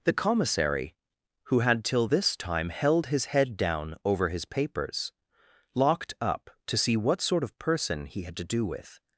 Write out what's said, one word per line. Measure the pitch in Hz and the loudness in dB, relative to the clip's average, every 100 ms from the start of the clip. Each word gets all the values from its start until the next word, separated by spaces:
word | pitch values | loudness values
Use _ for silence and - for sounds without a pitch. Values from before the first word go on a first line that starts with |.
The | - | 2
commissary, | - 196 233 156 - 76 71 65 _ _ _ _ _ | 2 2 2 2 2 0 0 -4 _ _ _ _ _
who | - 127 | 0 2
had | 123 117 | 4 0
till | - 127 | 2 0
this | 113 151 202 - | 2 2 0 -4
time | 92 82 85 | -2 -2 -2
held | - 143 165 143 | 0 2 2 2
his | 139 - | -2 0
head | 139 135 101 | 0 0 0
down | 92 78 78 80 | 0 0 -4 -4
over | 101 95 87 | -2 2 0
his | 87 | -2
papers, | - - 147 - 71 - - _ _ _ _ _ _ | -4 -4 -2 -2 -4 -6 -10 _ _ _ _ _ _
locked | 123 139 170 - - | 2 2 2 -4 -6
up | 110 78 - _ - | -4 -4 -8 _ -6
to | 113 | -2
see | - | 0
what | 113 107 180 | 2 2 0
sort | - 175 | 0 0
of | 120 _ | -2 _
person | - 165 - 78 | -2 -2 -2 -6
he | 69 104 | -6 -8
had | 85 87 | -8 -10
to | |
do | 85 117 | -2 -2
with. | 104 71 - - _ | -2 -6 -12 -20 _